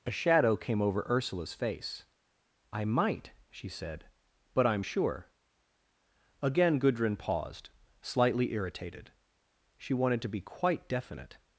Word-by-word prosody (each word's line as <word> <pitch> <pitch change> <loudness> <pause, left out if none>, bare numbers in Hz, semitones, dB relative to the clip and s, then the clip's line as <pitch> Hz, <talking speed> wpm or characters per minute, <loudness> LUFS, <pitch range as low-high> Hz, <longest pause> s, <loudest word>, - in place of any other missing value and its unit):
A - - -3
shadow 160 -10 +5
came 105 +4 -2
over 105 0 +1
Ursula's 120 - -1
face. - - -5 0.7
"I 105 0 -3
might," 110 - 0 0.2
she - - -11
said. - - -9 0.5
"But 130 - +4
I'm 105 -4 +2
sure." 95 - -2 1.1
Again 150 +2 +4
Gudrun 115 -6 +2
paused, - - -5 0.3
slightly 125 0 +2
irritated. 90 -4 -6 0.6
She - - -5
wanted 125 -2 +2
to 120 - -4
be 105 - -4
quite 180 - -2
definite. 125 - -6
120 Hz, 125 wpm, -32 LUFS, 105-130 Hz, 1.1 s, shadow